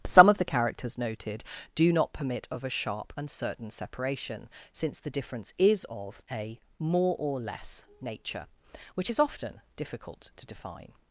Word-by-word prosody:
Some 180 +2 +13
of 210 - +5
the 180 - +2
characters 120 -3 0
noted 110 -2 -5 0.3
do 165 +2 +6
not 165 - +2
permit 130 -5 -4
of 125 - -7
a 130 - -3
sharp 105 -4 -3
and 145 0 -5
certain 115 -4 -1
separation, 130 +3 -5 0.2
since - - -1
the - - -8
difference 120 -6 -6
is 200 +1 +6
of 100 -3 -11
a" 110 0 -6 0.2
more 180 +2 +2
or 145 -2 -2
less" 110 -4 -4 0.2
nature, - - -7 0.5
which 185 +5 -1
is 235 - -1
often 295 0 0
difficult - - -10
to - - -11
define. - - -14
130 Hz, 160 wpm, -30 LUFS, 115-170 Hz, 0.5 s, Some